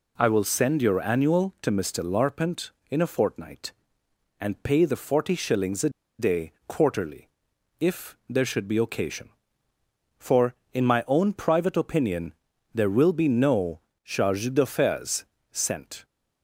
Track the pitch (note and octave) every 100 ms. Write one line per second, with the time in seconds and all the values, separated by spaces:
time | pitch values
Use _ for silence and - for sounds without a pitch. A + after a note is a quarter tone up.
0 | _ - A#2 G#2+ G2+ - B2+ D#3 A#2 F#2
1 | F2+ B2 C#3+ F3 F#3+ _ - G2 F#2 -
2 | E2+ G2 C#3 - E3 E3+ - _ _ D3
3 | E3+ - G#2 - - - - _ _ _
4 | _ _ _ _ G#2 G2 - C#3+ E3+ A#2+
5 | - D3 - F3 - G#2+ F#2 G2 D3+ -
6 | _ - A#2 F2 D#2+ _ - - D3 A2
7 | E2 C2 _ _ _ _ _ _ E3+ -
8 | - - - B2+ B2+ A#2+ G2+ A2 A#2 -
9 | D#2+ - - _ _ _ _ _ _ _
10 | _ _ - B2+ B2 - _ B2+ B2 A#2+
11 | B2 D3 G3 G3+ - D#3+ F3 E3+ - E3
12 | A#2 F2 E2 - _ _ _ A2+ G#2 G#2+
13 | E3 D#3+ D#3+ A#2 C#3 A2+ F2 D#2+ _ _
14 | - - G2 G2 A#2+ C3 B2+ - B2+ C#2
15 | C2 - - _ _ - - F2 - -
16 | _ _ _ _